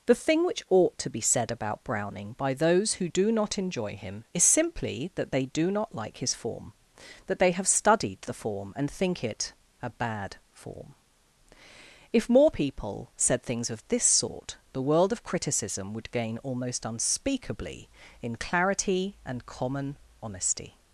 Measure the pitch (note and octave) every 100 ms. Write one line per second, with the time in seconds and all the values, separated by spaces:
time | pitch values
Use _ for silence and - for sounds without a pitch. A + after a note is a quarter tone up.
0 | - A#3+ - D#4+ F4 - - F#3 E3+ -
1 | C#3+ A2+ - B2+ A2+ A2+ G#2+ G#2+ - G#2+
2 | G#2 G#2 G2+ A#2+ C3+ C3 D#3+ F3+ G#3+ -
3 | F3 F3 G3+ A3+ G#3+ - F#3 D#3+ G#2 G2
4 | F#2 G2+ - F3 - - E4+ - A2 G2+
5 | E3+ - - C#3 C3+ D3 E3+ G3+ - A#2+
6 | G#2+ - B2+ - A2+ G2 A#2+ - _ -
7 | - - - F#3 F#3 F3+ F#3+ - - A3
8 | A2 F#2+ - A#2 A#2 G2 G2 F#2 C#3+ -
9 | F#3 F3 A2+ - - _ _ _ B2 -
10 | A#2+ G#2+ F#2+ - _ - - - - -
11 | _ _ _ _ _ - - - - -
12 | - A#3 - A#3+ D4+ - C#3+ - G#2+ G#2+
13 | A#2 - - B2+ - A#2 A#2 A2+ - A#3+
14 | - - A#2+ - - - _ C3+ C3 D#3
15 | F#3+ A#3 - F#3 - - G#2 - F#2+ A2
16 | - A#2+ A2+ A#2 C3+ B2 B2+ - A#2+ A2+
17 | - - C4+ C4+ - A2 F2 C2 - -
18 | - - A#2+ A#2 - F3 F#3 G3 - F#3
19 | F#3+ - - B2 - - B2+ C#3 C#3 C#3+
20 | - _ A2+ F#2+ - - G#2+ _ _